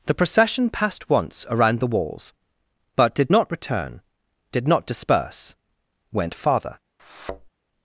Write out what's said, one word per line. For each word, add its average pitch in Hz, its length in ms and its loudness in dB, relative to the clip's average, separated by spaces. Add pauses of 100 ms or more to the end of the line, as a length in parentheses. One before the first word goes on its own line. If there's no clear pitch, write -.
The 156 80 0
procession 226 540 2
passed - 400 -6
once 107 400 0
around 113 300 2
the 120 140 -2
walls, 85 400 -4 (640)
but 117 180 4
did 143 180 0
not 208 220 2
return, 82 500 -6 (500)
did 127 180 -2
not 165 180 2
disperse, - 720 -2 (560)
went 92 220 -2
farther. - 440 -2 (1040)